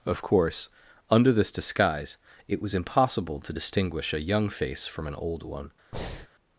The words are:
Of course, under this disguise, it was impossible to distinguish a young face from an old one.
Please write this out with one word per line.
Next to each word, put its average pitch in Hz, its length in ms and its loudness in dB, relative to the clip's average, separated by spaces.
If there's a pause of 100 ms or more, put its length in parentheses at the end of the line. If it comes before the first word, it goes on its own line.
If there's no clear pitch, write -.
Of 90 180 -2
course, - 480 2 (420)
under 123 220 6
this 104 180 4
disguise, 78 640 0 (300)
it - 140 -2
was 98 120 -2
impossible 90 680 0
to - 120 -8
distinguish 82 600 -2
a 78 80 -2
young 101 280 0
face - 360 -4
from 78 220 -8
an 71 80 -6
old 82 280 -6
one. 73 280 -10 (880)